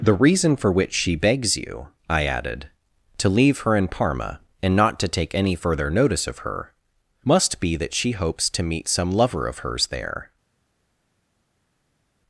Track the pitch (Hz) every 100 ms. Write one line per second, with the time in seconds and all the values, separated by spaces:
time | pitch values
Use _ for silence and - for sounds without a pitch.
0 | 110 98 139 185 165 139 104 90 90 -
1 | - 82 101 135 117 - - 52 65 _
2 | - 80 71 64 58 64 - _ _ _
3 | _ - 101 101 139 131 117 107 95 -
4 | 98 67 55 - _ _ 95 95 107 -
5 | 92 - 82 92 98 87 87 78 73 92
6 | 135 92 - - - - - _ _ _
7 | _ _ 120 175 - - 87 80 80 -
8 | 123 107 82 - - - 85 82 - -
9 | 90 98 123 85 58 - 64 60 - 64
10 | 50 - - _ _ _ _ _ _ _
11 | _ _ _ _ _ _ _ _ _ _
12 | _ _